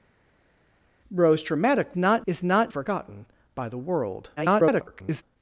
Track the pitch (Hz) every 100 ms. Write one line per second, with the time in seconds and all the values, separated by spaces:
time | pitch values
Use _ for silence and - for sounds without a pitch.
0 | _ _ _ _ _ _ _ _ _ _
1 | _ 180 165 156 - 151 226 262 - 175
2 | 185 233 240 165 180 196 226 143 135 190
3 | - 101 110 _ _ - 117 123 143 175
4 | 107 98 - - 156 208 165 208 - -
5 | - 151 _ _